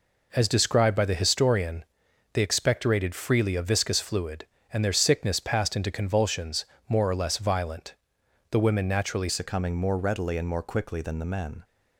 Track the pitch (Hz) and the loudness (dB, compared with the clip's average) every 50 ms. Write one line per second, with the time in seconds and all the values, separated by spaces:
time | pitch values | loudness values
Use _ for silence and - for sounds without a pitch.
0 | _ _ _ _ _ _ - 127 117 - - 107 - - - 120 113 113 101 107 | _ _ _ _ _ _ 0 2 2 4 4 2 2 4 4 4 6 6 4 2
1 | 104 98 92 82 95 - - - 135 127 120 101 87 82 82 82 - _ _ _ | 2 2 2 0 2 0 2 2 2 2 4 2 0 -2 -6 -10 -12 _ _ _
2 | _ _ _ _ _ _ _ 117 107 - - - - 131 117 - - 120 110 104 | _ _ _ _ _ _ _ 0 0 0 0 0 2 0 0 2 2 0 2 2
3 | 92 90 - - - - 127 120 110 98 92 87 87 90 110 - - - 98 - | 0 -2 -4 -8 -2 0 2 2 2 0 0 -2 0 0 0 0 0 0 -2 -4
4 | - - 110 98 85 78 78 80 - _ _ _ _ _ - 110 107 101 92 - | -4 -2 -2 -2 -2 -4 -8 -12 -16 _ _ _ _ _ -2 0 0 2 2 2
5 | - - 143 - - 104 90 - _ - - 110 101 - - 104 95 101 - - | 4 4 4 2 2 -2 -2 -2 _ -2 -2 0 0 -2 -2 -4 -4 -4 -4 -4
6 | 104 95 104 107 110 104 - - 85 80 78 - - _ - _ _ - 117 110 | -2 0 2 2 2 2 -2 -6 -6 -6 -6 -8 -8 _ -20 _ _ -2 0 2
7 | 104 95 92 90 87 85 - - 101 104 95 92 87 82 80 - _ - - _ | 2 2 0 -2 -2 -4 -4 -4 -2 0 0 0 -2 -4 -8 -12 _ -18 -20 _
8 | _ _ _ _ _ _ _ _ _ _ - 113 110 110 107 101 95 92 95 101 | _ _ _ _ _ _ _ _ _ _ 0 2 4 4 2 2 2 2 0 0
9 | 101 - - 101 92 90 - - 90 - - 95 90 90 87 87 92 95 98 92 | 0 -2 -4 -4 -2 -2 -4 -4 -4 -4 -2 -2 -2 0 0 0 0 0 0 0
10 | 90 98 107 98 90 87 85 82 85 87 85 85 85 - - 110 104 - - 82 | 0 -2 -2 0 -2 -2 -2 -2 -2 -2 -4 -4 -6 -4 -4 -4 -4 -4 -6 -6
11 | 78 80 80 80 80 87 95 98 85 76 78 82 - _ _ _ _ _ _ | -4 -4 -4 -4 -4 -4 -4 -4 -6 -6 -10 -12 -16 _ _ _ _ _ _